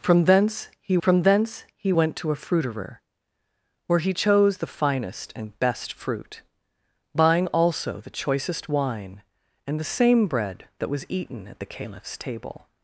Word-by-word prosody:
From 175 -4 +5
thence 200 +4 +4
he 190 -3 +1
from 180 0 +4
thence 210 +4 +3
he 195 -3 -1
went 165 -3 +2
to 155 -3 -2
a 150 - -2
fruiterer, 140 - -3 0.9
where 175 0 +4
he 190 +3 -1
chose 200 +1 +4
the - - -7
finest 135 -9 -2
and 110 -1 -10
best 125 -2 -1
fruit; - - -7 0.7
buying 165 +3 +4
also 170 -1 0
the - - -8
choicest 140 +5 -2
wine, 115 -10 -3 0.5
and 145 +2 -2
the 155 - -4
same 240 -3 +5
bread 105 - -4
that - - -3
was 145 -1 -4
eaten 130 - -6
at - - -17
the - - -7
caliph's - - -10
table. - - -9
165 Hz, 160 wpm, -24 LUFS, 135-190 Hz, 0.9 s, From